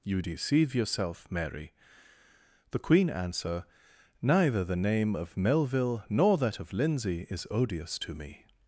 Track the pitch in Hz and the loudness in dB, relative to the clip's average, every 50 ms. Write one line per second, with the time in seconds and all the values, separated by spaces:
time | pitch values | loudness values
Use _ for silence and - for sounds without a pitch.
0 | _ 101 98 92 85 87 80 73 - - 143 156 160 135 127 123 110 - - - | _ 0 -2 -2 -2 -2 -6 -6 -2 2 4 4 4 4 2 -2 -2 -2 -2 -4
1 | 98 87 82 - - - 92 85 82 73 69 73 78 - _ _ _ - - - | -4 -4 -4 -10 -10 -6 -4 -4 -4 -4 -6 -10 -12 -14 _ _ _ -20 -20 -20
2 | - - - _ _ _ _ _ _ _ _ _ _ _ - 127 - - 165 185 | -20 -20 -20 _ _ _ _ _ _ _ _ _ _ _ -8 -6 4 6 6 6
3 | 190 165 69 87 90 90 85 - - 87 85 87 - _ _ _ _ _ - _ | 6 2 -2 -2 -4 -4 -6 -6 -4 -4 -4 -4 -6 _ _ _ _ _ -20 _
4 | - _ _ _ - 123 160 190 180 147 117 101 90 85 90 87 92 104 110 110 | -20 _ _ _ 0 2 4 4 4 2 2 0 0 0 0 0 2 2 2 2
5 | 110 107 104 78 82 - - 90 92 107 143 160 151 127 131 131 127 123 120 107 | 2 0 0 -2 -4 -4 -4 0 2 4 4 2 2 0 0 0 0 0 -2 -4
6 | - - 104 120 175 214 202 151 135 113 98 - 95 - - 95 135 160 156 135 | -4 -2 2 4 4 4 4 4 2 -2 -2 -4 -10 -6 -2 0 0 0 0 -2
7 | 107 98 85 82 - - 95 85 - - - 110 127 113 90 80 78 - - - | -2 -2 -2 -4 -4 -6 -8 -8 -6 -4 0 0 0 0 -2 -6 -6 -8 -10 -10
8 | - - - 76 73 71 - - _ _ _ _ _ | -8 -8 -8 -10 -10 -12 -14 -18 _ _ _ _ _